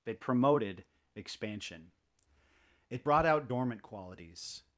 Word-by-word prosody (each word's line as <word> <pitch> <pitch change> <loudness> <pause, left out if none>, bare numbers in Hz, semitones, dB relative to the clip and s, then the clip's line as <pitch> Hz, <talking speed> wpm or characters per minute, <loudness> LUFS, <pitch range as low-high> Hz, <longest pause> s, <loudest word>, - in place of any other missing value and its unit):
It 115 - -7
promoted 125 -7 +2 0.3
expansion. 90 -6 -10 1.0
It 125 +2 -9
brought 150 +3 +5
out 150 -5 +3
dormant 125 -4 -3
qualities. 90 -4 -13
110 Hz, 100 wpm, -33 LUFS, 95-130 Hz, 1.0 s, brought